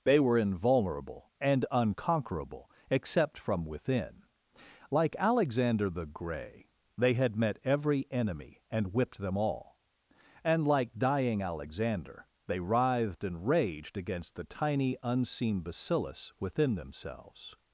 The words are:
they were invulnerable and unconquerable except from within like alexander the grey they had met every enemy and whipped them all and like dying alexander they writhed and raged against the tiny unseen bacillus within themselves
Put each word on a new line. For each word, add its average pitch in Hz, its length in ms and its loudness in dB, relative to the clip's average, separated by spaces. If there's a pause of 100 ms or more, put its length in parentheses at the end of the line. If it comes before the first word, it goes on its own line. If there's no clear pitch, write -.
they 139 160 6
were 123 180 6
invulnerable 95 1000 0
and 139 320 2
unconquerable 104 1000 -2 (180)
except 143 480 0
from 87 280 -2
within 78 580 -4 (640)
like 151 280 0
alexander 123 720 2
the 85 160 -4
grey 76 640 -8 (300)
they 123 160 4
had 117 220 0
met 107 280 0
every 143 460 0
enemy 95 600 -4
and 104 240 -2
whipped 120 260 -2
them 98 180 -2
all 101 420 -4 (640)
and 160 220 2
like 135 320 2
dying 127 440 2
alexander 82 880 -4 (200)
they 90 140 -2
writhed 117 640 0
and 87 200 -6
raged 107 520 0
against 90 380 -6
the 85 100 -6
tiny 139 580 -2
unseen 120 580 0
bacillus 85 760 -6
within 117 360 0
themselves - 840 -12 (160)